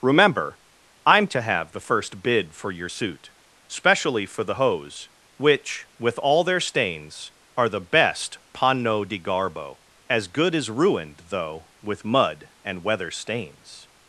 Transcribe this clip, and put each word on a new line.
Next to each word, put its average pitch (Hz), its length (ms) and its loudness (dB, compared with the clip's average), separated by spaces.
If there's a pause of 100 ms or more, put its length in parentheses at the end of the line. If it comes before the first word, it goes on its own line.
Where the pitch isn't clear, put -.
Remember, 127 560 4 (480)
I'm 196 220 6
to 127 140 -4
have 92 320 -2
the 101 60 -10
first 101 440 -4
bid 104 320 0
for 101 160 -8
your 87 180 -10
suit, 87 440 -10 (360)
specially 151 580 0
for 104 200 -6
the 98 100 -2
hose, 92 560 -4 (280)
which, - 500 0 (100)
with 117 220 -2
all 151 240 2
their 180 160 0
stains, 85 720 -4 (240)
are 117 140 2
the 98 120 -4
best 113 560 2 (160)
panno 117 560 0
di 98 140 -8
garbo, 82 580 -4 (320)
as 113 160 0
good 156 260 0
as 139 160 -4
ruined, 110 600 0
though, 82 380 -6 (140)
with 101 240 -6
mud 104 460 0 (140)
and 92 180 -8
weather 92 300 -2
stains." - 760 -10 (220)